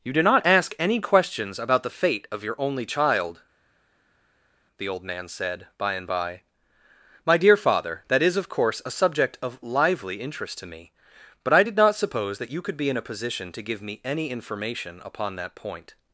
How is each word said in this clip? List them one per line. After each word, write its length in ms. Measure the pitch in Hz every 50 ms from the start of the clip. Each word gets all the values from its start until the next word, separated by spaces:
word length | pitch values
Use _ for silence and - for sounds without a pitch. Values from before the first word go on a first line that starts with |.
| _
"You 100 | 123 131
do 100 | 156 165
not 240 | 196 254 254 -
ask 260 | 170 190 185 170 - - -
any 200 | 160 190 233 233
questions 600 | 190 - - 190 175 - - - 107 98 95 -
about 240 | 117 117 131 127 -
the 120 | 120 -
fate 320 | - - 175 123 101 - _
of 120 | 107 101 104
your 120 | 107 113
only 280 | - 139 139 139 131 117
child," 540 | 113 - 143 151 147 120 98 87 85 85 - _ _ _ _ _ _ _ _ _ _ _ _ _ _ _ _ _ _ _ _ _ _ _ _ _ _ _
the 100 | _ 101
old 160 | 98 95 92
man 240 | 90 92 90 90 90
said, 400 | 87 - - 95 90 90 90 90 _ _
by 180 | _ 101 101 95
and 120 | 92 92
by. 360 | 85 92 90 87 87 87 90 _ _ _ _ _ _ _ _ _ _ _ _ _ _ _ _ _
"My 120 | 160 165
dear 200 | 165 185 202 208
father, 480 | 202 - 135 107 87 80 85 82 - _
that 160 | - 127 131
is 140 | 151 180 175
of 100 | 196 180
course 340 | _ - - 123 113 - - -
a 120 | 127 -
subject 400 | - 190 175 151 147 139 - - _
of 180 | - 127 117 -
lively 600 | - 120 120 135 151 175 185 - 101 95 92 101
interest 380 | 117 147 156 - 104 - - -
to 80 | -
me; 260 | 87 82 82 85 - _ _ _ _ _ - - - _ _
but 100 | _ 127
I 120 | 151 175 202
did 120 | 233 202
not 200 | 208 214 214 208
suppose 440 | - - 180 - 117 101 98 101 -
that 120 | 123 113
you 100 | 135 170
could 140 | 180 - 160
be 140 | 147 147 139
in 80 | 131
a 120 | 120 - -
position 440 | 113 98 113 120 - - 92 90 -
to 100 | 117 104
give 180 | 110 113 98
me 200 | 104 101 104 - -
any 260 | 127 147 160 156 131
information 720 | 123 117 - - 110 101 104 113 120 - - 87 87 90 -
upon 320 | 98 - - 107 101 95
that 180 | 90 87 92 _
point." 400 | - - 107 90 82 78 - - _ _ _